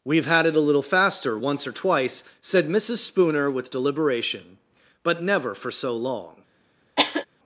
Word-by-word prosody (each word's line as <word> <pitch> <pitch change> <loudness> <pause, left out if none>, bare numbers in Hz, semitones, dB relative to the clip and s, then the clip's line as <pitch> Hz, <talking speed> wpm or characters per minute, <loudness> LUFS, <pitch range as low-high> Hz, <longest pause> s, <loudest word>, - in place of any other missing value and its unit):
"We've 150 +3 +1
had 165 +1 +4
it 165 - 0
a 155 - +5
little 145 -1 +3
faster 185 - +1
once 140 +4 -3
or 130 - -7
twice," 130 -6 0 0.2
said 175 -4 +2
Missus 220 +3 +2
Spooner 155 -9 +2
with 125 -2 -6
deliberation, 140 -2 -2 0.5
"but 170 0 -1
never 195 - -1
for 100 - -8
so 130 -3 -2
long. 125 +2 -7
150 Hz, 155 wpm, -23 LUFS, 130-175 Hz, 0.5 s, a